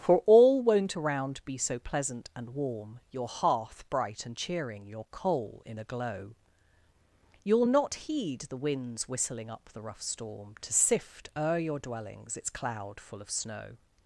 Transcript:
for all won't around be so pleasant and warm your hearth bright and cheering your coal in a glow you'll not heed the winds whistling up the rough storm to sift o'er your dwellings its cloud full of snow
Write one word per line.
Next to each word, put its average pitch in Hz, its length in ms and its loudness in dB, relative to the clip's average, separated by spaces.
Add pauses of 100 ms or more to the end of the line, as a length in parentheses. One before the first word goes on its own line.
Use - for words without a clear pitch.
for 175 240 6
all 247 380 10
won't 202 340 4
around 139 480 -2
be 131 140 -8
so 123 200 -2
pleasant 131 560 -4
and 120 180 -10
warm 120 500 -6 (100)
your 127 160 -6
hearth 120 640 0
bright 110 360 -4
and 117 120 -10
cheering 117 500 -6
your 110 240 -12
coal 147 540 -2
in 110 120 -10
a 110 60 -8
glow 110 520 -6 (1080)
you'll 226 220 4
not 262 320 4
heed 220 460 -4
the - 140 -10
winds 127 520 -4
whistling 117 420 -6
up - 240 -14
the 104 80 -12
rough 107 200 -12
storm 107 600 -10
to - 100 -10
sift - 640 0
o'er 156 220 0
your 156 220 -2
dwellings 110 580 -10
its - 140 -8
cloud 107 500 -6
full 104 220 -14
of - 80 -14
snow 107 460 -8 (280)